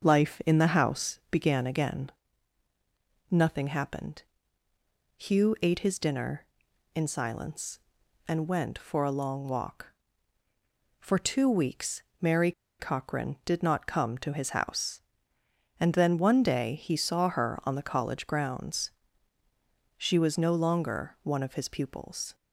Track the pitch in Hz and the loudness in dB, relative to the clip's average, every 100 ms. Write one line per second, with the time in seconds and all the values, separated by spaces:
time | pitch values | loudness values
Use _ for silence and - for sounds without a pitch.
0 | 165 151 151 - - 160 160 165 120 - | 6 6 4 0 4 4 6 4 2 0
1 | - - _ 160 160 135 127 131 143 - | -8 -8 _ 0 2 2 0 -2 -2 -4
2 | 135 _ _ _ _ _ _ _ _ _ | -10 _ _ _ _ _ _ _ _ _
3 | _ _ _ 175 160 - 143 143 143 - | _ _ _ 4 4 2 -4 -4 -4 -8
4 | - 151 _ _ _ _ _ _ _ _ | -10 -14 _ _ _ _ _ _ _ _
5 | _ _ - 196 214 220 175 175 196 - | _ _ 0 2 4 2 0 2 -2 0
6 | 160 135 123 143 _ _ _ _ _ - | -2 -2 -4 -8 _ _ _ _ _ -4
7 | 151 - 117 113 - - - - _ _ | -4 -2 -4 -6 -10 -10 -12 -14 _ _
8 | _ _ - 160 156 180 127 - - 151 | _ _ -4 -4 -2 -2 -4 -8 -6 -2
9 | 143 139 139 135 139 127 - _ - _ | 0 -2 -4 -6 -4 -4 -6 _ -20 _
10 | _ _ _ _ _ _ _ _ _ _ | _ _ _ _ _ _ _ _ _ _
11 | - 190 - - 269 202 131 - - - | -2 -2 0 2 4 4 2 -2 -8 -8
12 | _ _ 170 165 175 - _ _ - 131 | _ _ 2 4 2 0 _ _ -6 -6
13 | - 131 123 139 - 170 170 151 - 170 | -4 -6 -6 -6 -2 0 2 0 0 -2
14 | 117 123 - 143 131 - - - - - | -2 -4 -6 -4 -4 -2 -2 -4 -6 -10
15 | _ _ _ _ _ _ _ _ 170 170 | _ _ _ _ _ _ _ _ 2 4
16 | 175 170 190 254 220 127 113 147 - 156 | 4 4 4 6 4 2 -2 -6 -4 -2
17 | - 170 180 - 117 123 - 135 - 135 | 0 0 0 0 -2 -2 -4 -4 -2 -2
18 | 110 127 - 151 139 127 156 - - _ | -2 -6 -4 -2 -2 -6 -8 -6 -8 _
19 | _ _ _ _ _ _ _ _ _ _ | _ _ _ _ _ _ _ _ _ _
20 | - 175 160 156 165 170 165 170 139 107 | 0 2 2 2 0 2 2 0 0 -4
21 | - _ - 143 135 - - - 139 - | -8 _ -4 -4 -4 -6 -8 -6 -6 -8
22 | - - - - _ | -12 -12 -12 -14 _